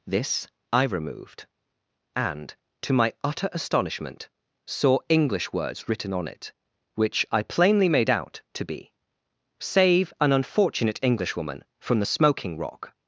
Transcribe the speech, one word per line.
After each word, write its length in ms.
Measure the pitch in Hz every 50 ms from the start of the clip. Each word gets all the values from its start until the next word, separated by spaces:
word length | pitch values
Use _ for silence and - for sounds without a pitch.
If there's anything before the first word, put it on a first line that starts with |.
| _
This 420 | - 92 104 139 - - - - - _ _ _ _ -
I 100 | 123 135
removed, 600 | 127 104 85 78 73 62 53 50 - - - - _ _ _ _ _ _ _ _ _ _ _ _ _ _
and, 400 | 123 123 92 73 76 76 69 - _ _ _ _ _
to 120 | - - 131
my 200 | 127 117 113 - _ -
utter 260 | 143 151 - - - -
astonishment, 760 | 165 - - - 131 98 80 - - 78 67 - - - _ _ _ _ _ _ _ _
saw 340 | - - - - 135 127 131 _ _
English 440 | 160 160 156 131 104 90 - - -
words 340 | 90 76 64 64 - -
written 260 | - 113 - - 98 95
on 140 | 92 85
it, 240 | 71 - _ - - _ _ _ _ _ _ _ _ _
which 300 | - 110 110 - - - _
I 120 | - 107 107
plainly 460 | - - - 175 196 214 208 196 175
made 200 | 160 131 113 120
out 320 | 120 95 71 - - - _ _ _
to 120 | - 98
be: 260 | - 80 - - _ _ _ _ _ _ _ _ _ _ _ _ _ _ _
'Save 540 | - - - 190 185 185 175 180 185 - - _
an 120 | 151 139
unfortunate 680 | 139 135 131 - - - 202 156 - - 120 110 107 -
Englishwoman 640 | - 127 123 110 92 - - 87 80 73 69 - _ _ _ _
from 200 | - - 123 110
the 60 |
smoking 540 | 101 - - - 156 151 139 - - 92 82
rock!' 360 | 78 80 64 - _ - - _ _ _